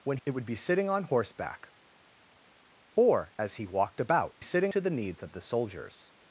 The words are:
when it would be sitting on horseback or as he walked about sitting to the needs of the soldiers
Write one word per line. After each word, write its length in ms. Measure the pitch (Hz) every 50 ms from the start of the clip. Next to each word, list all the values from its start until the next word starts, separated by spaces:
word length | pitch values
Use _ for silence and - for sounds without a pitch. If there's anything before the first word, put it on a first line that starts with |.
| _
when 140 | 143 139 127 _
it 60 | 143
would 140 | 131 131 120
be 100 | 110 117
sitting 340 | 107 - - 175 185 196 196
on 160 | 196 202 190
horseback 640 | 143 143 120 107 - - - 90 64 - - - - _ _ _ _ _ _ _ _ _ _ _ _ _ _ _ _ _ _ _ _ _ _ _ _ _
or 380 | 220 240 240 147 101 78 - _ -
as 160 | 107 101 -
he 100 | - 107
walked 340 | 95 92 95 101 101 - -
about 360 | 123 - 165 160 101 - - _
sitting 340 | - - - 180 185 196
to 120 | 196 202
the 100 | 180 190
needs 320 | 165 123 104 95 85 -
of 100 | - 82
the 80 | - 90
soldiers 720 | - - - 117 120 104 90 80 53 - - - - - - - - -